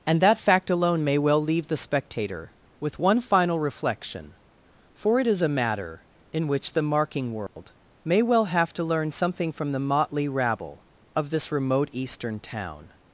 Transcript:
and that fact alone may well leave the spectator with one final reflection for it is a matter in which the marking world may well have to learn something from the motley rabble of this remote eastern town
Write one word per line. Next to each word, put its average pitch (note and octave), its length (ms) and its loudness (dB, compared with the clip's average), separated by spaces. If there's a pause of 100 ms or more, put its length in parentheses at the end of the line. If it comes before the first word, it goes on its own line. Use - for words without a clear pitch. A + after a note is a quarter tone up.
and D#3+ 140 2
that G3+ 200 4
fact F#3 300 2
alone F3 340 2
may D3 140 2
well D3 240 4
leave D#3+ 260 0
the D3+ 100 -2
spectator G2 760 -4 (260)
with D3+ 200 -6
one G3+ 220 2
final F3 380 2
reflection G#2+ 760 -4 (600)
for A3+ 240 2
it B3+ 80 0
is G3 160 2
a D3+ 120 2
matter G#2 520 -4 (260)
in D#3+ 140 -2
which C#3 260 -2
the D#3 80 2
marking D3 520 -2
world G2+ 400 -10 (300)
may F#3 200 2
well A#3 220 4
have E3+ 280 0
to F3 100 -4
learn D#3+ 280 0
something F3 420 -2
from D3 220 -4
the C3+ 120 -2
motley D3 440 0
rabble A2+ 560 -4 (320)
of D3 140 -4
this D#3 200 -4
remote C3+ 400 0
eastern B2 480 -6
town E2 540 -10 (200)